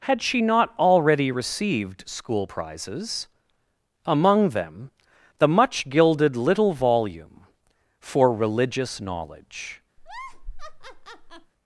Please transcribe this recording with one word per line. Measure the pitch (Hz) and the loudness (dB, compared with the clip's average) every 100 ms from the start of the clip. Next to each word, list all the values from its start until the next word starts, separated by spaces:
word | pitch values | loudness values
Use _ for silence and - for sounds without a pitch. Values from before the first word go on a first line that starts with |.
Had | - 269 | -2 -2
she | - 247 | 0 0
not | 226 226 196 - | 2 2 0 2
already | 180 185 151 151 135 | 4 6 4 2 0
received | 123 120 - 208 127 98 95 - | -2 -6 -4 -2 -2 -4 -10 -16
school | - - 107 | -14 -6 -4
prizes, | 95 - 80 80 - 120 226 - - _ _ _ _ _ _ _ | -4 -8 -10 -12 -12 -10 -8 -10 -10 _ _ _ _ _ _ _
among | - 147 185 208 196 | -2 2 4 4 2
them | 110 82 80 131 _ _ _ _ _ | 0 -6 -12 -18 _ _ _ _ _
the | 151 | 2
much | 180 254 - 135 | 4 2 0 -2
gilded | 139 165 151 151 120 | 4 4 4 2 2
little | 127 196 208 | 0 2 2
volume | 143 127 117 107 82 78 - _ _ _ _ _ _ | 2 2 2 0 -8 -18 -20 _ _ _ _ _ _
'for | - 147 127 | -4 4 4
religious | 107 110 110 127 131 127 - | 4 0 0 -2 -2 -6 -8
knowledge'? | 98 87 76 76 _ - - - _ _ - 906 1047 - - - 622 - 539 - - 453 - 339 _ _ | -8 -8 -10 -16 _ -16 -16 -18 _ _ -18 -16 -16 -12 -10 -8 -10 -12 -20 -20 -20 -20 -20 -20 _ _